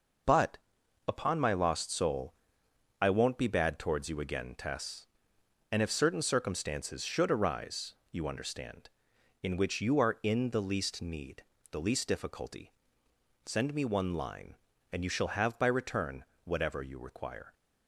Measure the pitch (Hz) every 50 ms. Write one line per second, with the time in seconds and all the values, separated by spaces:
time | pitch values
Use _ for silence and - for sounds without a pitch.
0 | _ _ _ _ _ - 139 160 113 - - - _ _ _ _ _ _ _ _
1 | _ - - - - 139 165 160 135 117 101 90 90 85 78 - - - - -
2 | 90 80 71 67 65 65 _ _ _ _ _ _ _ _ _ _ _ _ _ _
3 | 98 98 95 107 117 127 123 - 127 113 - 90 80 80 76 - - 87 78 76
4 | 71 - 80 73 73 69 71 67 62 62 58 - - 78 69 73 - - - -
5 | - _ _ _ _ _ _ _ _ _ _ _ _ _ 110 107 113 - - -
6 | 147 160 185 170 151 - - 127 - 113 87 - - 80 73 73 - - - 65
7 | - - - - 175 185 156 110 101 85 69 57 57 - - - - - - _
8 | _ _ - 87 78 71 67 - - - - - 64 58 - - _ - _ _
9 | _ _ _ _ _ _ _ _ - 95 90 87 98 90 - - 101 117 143 143
10 | 120 113 104 - - 107 107 120 127 123 117 110 98 95 98 98 98 - - -
11 | 90 85 82 76 69 67 - - - _ _ _ _ _ - 78 78 101 127 135
12 | - - 98 - - 80 - - - - - - - - _ _ _ _ _ _
13 | _ _ _ _ _ _ _ _ _ - - 107 123 147 143 151 143 120 101 98
14 | 95 90 87 80 69 57 50 50 50 - - _ _ _ _ _ _ _ - 92
15 | 90 90 - - 101 85 - 104 104 117 113 _ 123 123 123 127 - - - 113
16 | 82 71 67 65 - _ _ _ _ 82 85 78 78 78 - 71 67 67 65 64
17 | 60 65 _ - 67 64 62 53 - - _ _ _ _ _ _ _